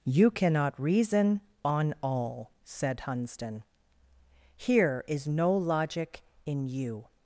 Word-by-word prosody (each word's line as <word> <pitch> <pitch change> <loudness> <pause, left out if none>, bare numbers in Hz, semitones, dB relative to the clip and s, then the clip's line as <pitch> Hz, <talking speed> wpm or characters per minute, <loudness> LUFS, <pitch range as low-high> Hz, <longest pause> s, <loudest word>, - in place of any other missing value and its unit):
"You 185 - +6
cannot 155 -9 +1
reason 205 - +3 0.2
on 150 +1 +1
all," 125 -3 -4
said 130 -4 -4
Hunsden; 120 -4 -7 0.9
"here 180 - +3
is 150 -2 -4
no 165 +4 +2
logic 165 -3 -1 0.2
in 140 -3 -3
you." 120 -4 -6
150 Hz, 110 wpm, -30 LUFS, 130-175 Hz, 0.9 s, You